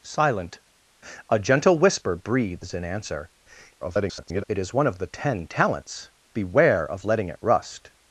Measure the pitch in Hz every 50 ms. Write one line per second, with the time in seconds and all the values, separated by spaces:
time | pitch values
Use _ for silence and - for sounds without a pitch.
0 | _ - - - 151 147 120 95 90 92 - - _ _ _ _ _ _ _ _
1 | - - - - - - 117 110 95 - 131 147 - 190 180 151 170 196 185 -
2 | _ 101 87 85 _ 101 117 131 117 95 87 85 - 87 - 90 87 85 92 107
3 | 104 - 80 73 78 - _ _ _ _ - - - - _ _ 67 82 90 104
4 | 101 92 - - - - 82 98 98 - 107 95 92 - - 127 147 131 95 92
5 | 95 - - - - 147 123 92 82 - - - 185 202 110 71 - - - -
6 | - - _ _ _ _ _ 117 101 90 90 135 165 147 107 87 78 67 - 95
7 | - 101 110 110 98 85 - - - 107 117 - - - - - _ - _ _
8 | _ _